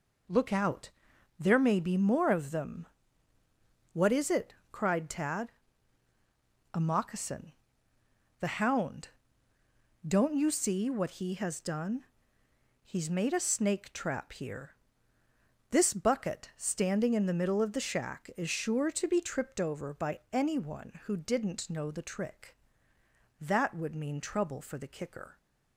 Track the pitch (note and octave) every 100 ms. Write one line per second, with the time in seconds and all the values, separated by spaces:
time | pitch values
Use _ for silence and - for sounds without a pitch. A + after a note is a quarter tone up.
0 | _ _ - F3+ F3 G3 G3+ - - _
1 | _ _ _ - E3+ B3 C4 G3 E3 F#3
2 | G3 C#4 F4 F3+ C#3+ D#3 C3 - E3 _
3 | _ _ _ _ _ _ _ _ _ D#3+
4 | G3 C4 D4 F4 - - _ - G3+ E3+
5 | D#3+ - C#3+ F3 A#3 _ _ _ _ _
6 | _ _ _ _ _ _ _ E3+ D#3+ E3
7 | - G#3+ - - D#3+ _ _ _ _ _
8 | _ _ _ _ E3+ - A3 C4+ F3 -
9 | - _ _ _ _ _ _ _ _ _
10 | D#3+ F#3+ C#4+ D4 D4+ - - F#3 A#3 B3
11 | E3+ - F#3 F#3 F#3 D#3+ - D#3 F3 B3+
12 | - _ _ _ _ _ _ _ _ F#3
13 | D#3+ F3+ A3+ F4 - - G3+ G3 - -
14 | F3 C3 - - B2+ G#2 C#3 _ _ _
15 | _ _ _ _ _ _ _ C4+ F4 F#3+
16 | G#3+ C4+ E3 - - - - - F#3 G3+
17 | A#3+ A3 F#3+ F3 F3+ G3 A3 C4 - F3
18 | B2+ C3+ - - E3 - - A#3 D4+ -
19 | E4+ F4 - - B3+ - E3 D3+ C#3+ D3
20 | D3+ D#3 _ A3+ D4 D4+ D3+ C#3+ - -
21 | - G3 D#3 B3 G#3 E3+ - D#3+ D3+ D#3
22 | - - E3 - - _ _ _ _ _
23 | _ _ _ _ D3+ G#3 C#4 E3 D#3 D#3
24 | D3 D3 - G#3 F3+ C3+ - C#3+ C#3 -
25 | F3+ - - - _ _ _